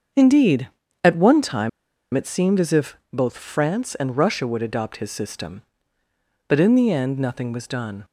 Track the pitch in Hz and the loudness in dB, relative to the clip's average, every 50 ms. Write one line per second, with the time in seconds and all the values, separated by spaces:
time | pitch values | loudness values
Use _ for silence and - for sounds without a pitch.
0 | _ _ _ 277 262 262 285 294 269 202 143 120 131 - _ _ _ _ _ _ | _ _ _ 4 6 6 6 6 6 4 2 0 -2 -8 _ _ _ _ _ _
1 | - 175 170 170 175 226 302 311 262 - - 107 107 113 _ _ _ _ _ _ | 2 2 4 6 4 4 4 4 2 -2 -4 -4 -4 -4 _ _ _ _ _ _
2 | _ _ 127 135 - - - - 180 185 202 190 175 151 160 151 135 - - _ | _ _ -6 -6 -4 -4 -4 -2 0 2 2 0 0 2 2 0 0 -2 -14 _
3 | _ _ - 123 127 120 - - - - - 156 147 151 185 233 254 - - - | _ _ -4 -2 -2 -2 -4 -10 -20 -6 -2 -2 0 0 -2 -4 -6 -8 -8 -6
4 | 135 131 120 131 160 214 - - 143 120 117 113 117 110 - 117 110 107 - - | -6 -4 0 0 0 0 0 -4 -6 -4 -4 -4 -4 -4 -4 -6 -6 -8 -8 -12
5 | 107 104 - - 107 - - - 104 78 90 - _ _ _ _ _ _ _ _ | -10 -10 -8 -8 -10 -10 -8 -12 -12 -12 -14 -16 _ _ _ _ _ _ _ _
6 | _ _ _ _ _ _ _ _ _ _ 151 139 170 214 247 254 247 226 180 139 | _ _ _ _ _ _ _ _ _ _ 2 4 4 4 4 4 2 2 0 0
7 | 127 131 139 135 135 123 123 - 127 120 117 120 - - - 123 117 110 101 98 | -2 -4 -4 -4 -4 -6 -4 -6 -8 -8 -8 -10 -10 -8 -8 -8 -8 -8 -10 -14
8 | 101 _ | -16 _